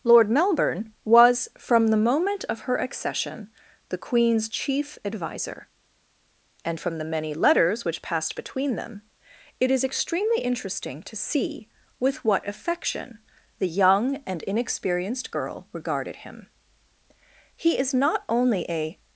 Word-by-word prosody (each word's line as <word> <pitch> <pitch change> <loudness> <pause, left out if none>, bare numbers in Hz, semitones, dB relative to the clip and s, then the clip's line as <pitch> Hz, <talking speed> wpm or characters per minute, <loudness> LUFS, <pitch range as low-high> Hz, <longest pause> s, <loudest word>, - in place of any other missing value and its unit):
Lord 235 -3 +7
Melbourne 275 - +2
was 240 +2 +7
from 230 -2 +3
the 220 - +4
moment 320 - +1
of 225 - -3
her 250 -1 0
accession 225 -4 -4 0.4
the 185 - -4
Queen's 230 0 +2
chief 285 +5 -2
adviser, 200 -5 -5 1.0
and 165 -1 -3
from 170 -2 -4
the 155 - -5
many 155 -1 -3
letters 190 +8 +4
which 165 -1 -3
passed 160 -2 -2
between 265 -2 -3
them 210 -3 -9 0.6
it 255 - +3
is 265 -1 +2
extremely 385 - 0
interesting 200 - -4
to - - -12
see 225 -2 -2 0.3
with 265 0 -1
what 200 -2 +2
affection 240 -1 -4 0.4
the 190 - +1
young 195 +9 +3
and 185 -4 -5
inexperienced 205 0 -2
girl - - -6
regarded - - -4
him. - - -15 1.1
"He 330 0 +2
is 265 +1 0
not 275 +4 +2
only 235 -5 +2
a 160 +1 -4
230 Hz, 135 wpm, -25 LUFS, 190-260 Hz, 1.1 s, Lord